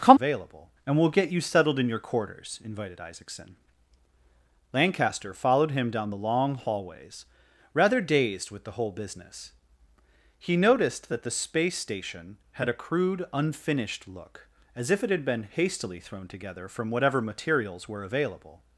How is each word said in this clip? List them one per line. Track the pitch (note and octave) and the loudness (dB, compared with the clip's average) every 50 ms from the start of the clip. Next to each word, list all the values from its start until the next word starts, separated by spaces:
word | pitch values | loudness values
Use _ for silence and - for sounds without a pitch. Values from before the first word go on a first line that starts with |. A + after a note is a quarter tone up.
"Come | - B3 C4 | 12 10 10
available | C4+ C3 D3 C#3+ G#2 E2+ - - - - - _ _ _ | 10 10 0 -2 -2 -6 -12 -18 -20 -20 -20 _ _ _
and | C3+ C#3+ | 0 4
we'll | D3+ E3 D#3+ | 4 4 4
get | D3+ G3 F#3+ D3+ | 4 2 2 2
you | F3 F3 | -2 -2
settled | D3 - - E3 D#3 D3+ C#3+ | -2 2 4 4 4 4 2
in | C3 B2 | 2 2
your | A#2+ A2+ G#2+ | 0 0 -2
quarters," | - - - A#2 G#2 - - - - - - - - | -4 -2 -2 -2 -2 -4 -10 -16 -14 -16 -16 -12 -12
invited | A2 G#2+ G#2 G#2 F#2+ F2+ E2+ | -10 -8 -8 -8 -10 -10 -12
Isaacson. | F2 E2 E2 - - - - - - F#2+ F#2 _ _ _ _ _ _ _ _ _ _ _ _ _ _ _ _ _ _ _ _ _ _ _ - | -14 -14 -14 -16 -16 -16 -16 -16 -16 -18 -20 _ _ _ _ _ _ _ _ _ _ _ _ _ _ _ _ _ _ _ _ _ _ _ 0
Lancaster | C3 D#3 F#3+ - - C3 F2+ - - - G2 | 0 2 2 2 0 0 0 0 -4 -10 -12
followed | F#2 - - C3 B2+ C#3 D#3 D#3 | -12 -2 2 4 4 4 4 2
him | C3+ C#3 B2 A#2 | 0 -2 -2 -2
down | A2 A2+ G#2+ | -2 -4 -4
the | G#2 G2+ | -4 -6
long | G2 G2+ A2 A#2 B2 C3+ C#3 C#3 | -4 -2 0 0 0 0 0 -2
hallways, | B2 - A#2+ G#2+ G2+ F#2+ F2 D#2+ C2+ C#2 - - - - _ _ _ _ _ _ _ _ _ | -4 -4 -4 -4 -4 -6 -10 -16 -18 -18 -18 -20 -20 -20 _ _ _ _ _ _ _ _ _
rather | _ D3+ F3+ G#3 B3+ B3+ | _ 4 4 4 4 2
dazed | F#3+ D3 D#3 C#3+ C3 G#2+ G2 F#2 - - | 2 2 4 4 4 2 -2 -6 -10 -12
with | G#2 G2 | -12 -12
the | - A2 | -12 -10
whole | G2 A#2 A#2 G#2+ | -6 -4 -4 -4
business. | F#2 A2 G#2+ F#2+ - F#2 F2 - - - - - _ _ _ _ _ _ - _ _ _ _ _ _ _ _ _ _ _ | -4 -6 -8 -8 -10 -14 -16 -18 -18 -18 -18 -18 _ _ _ _ _ _ -20 _ _ _ _ _ _ _ _ _ _ _
He | - - F3 | -2 0 2
noticed | F3 F#3+ A3 C4 A#3+ F#3 B2+ - - - - | 6 6 6 6 6 4 0 0 -4 -6 -6
that | D#3+ A2+ | -6 -4
the | - A#2+ | -4 -4
space | - - - - - D#3+ E3 F3+ F3 | -4 -4 -6 -2 0 0 0 0 -2
station | - - - G#2+ F#2+ F2+ - - F2 E2 F2+ G#2 _ _ _ | -6 -6 -6 -6 -6 -6 -10 -12 -12 -14 -16 -18 _ _ _
had | _ - C3+ B2 | _ -2 -2 -2
a | A#2+ - | -2 -4
crude, | - - E3 F3 F#3 F#3 F#3+ F3+ F3+ - | -4 -2 0 2 2 2 0 -2 -6 -4
unfinished | - C#3 D3+ D#3 D3 - - - D3 C3+ A2 G2 - - - | -2 0 0 0 -2 -4 -4 -2 -2 -2 -2 -4 -6 -10 -12
look, | G2 F#2 F2+ D#2+ - _ - - _ _ _ _ _ | -14 -16 -16 -16 -16 _ -20 -20 _ _ _ _ _
as | _ B2 A#2+ C3 | _ -8 0 0
if | G3 G3 | 0 0
it | C4 G#3+ | 2 0
had | F#3+ E3+ C#3 | -2 0 0
been | C3 B2 A2+ G#2+ G2+ | -2 -2 -2 -4 -6
hastily | - - F3 F#3+ - - - F#2+ F2+ E2+ | -2 -2 -2 -2 -2 -6 -8 -8 -8 -12
thrown | - - - G2 F#2 F2 | -12 -14 -14 -14 -12 -14
together | - F#2+ G2+ G2 F2 F2+ F2+ F#2+ | -14 -12 -12 -12 -12 -12 -12 -10
from | - - A#2 A2 | -8 -6 -4 -2
whatever | A#2 A#2+ C3+ C#3 C3 C3 | 0 4 4 4 4 4
materials | A2+ G#2+ G#2 - - D#3+ D#3+ C3+ A2 G2+ F2 F2+ - - | 0 0 -6 -6 -2 0 0 0 0 -2 -8 -12 -10 -10
were | G#2+ G2+ G2 | -10 -8 -6
available. | F#2+ A#2 C#3+ D3 A#2 F2+ D#2+ - D#2+ D2 - _ _ _ | -4 -2 -2 -2 -2 -4 -10 -18 -20 -20 -20 _ _ _